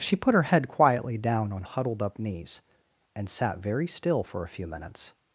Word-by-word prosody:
She 200 - +3
put 255 +7 +3
her 190 -5 +7
head 160 -3 +4
quietly 125 -5 +4
down 110 -2 0
on 95 -1 -7
huddled 120 +1 -3
up 100 -1 -4
knees, 100 -6 -4 0.6
and 100 -2 -6
sat 90 -1 0
very 110 - -2
still 170 -3 0
for 90 - -7
a - - -11
few 95 - -10
minutes. 80 -1 -10
110 Hz, 200 wpm, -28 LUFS, 95-145 Hz, 0.6 s, her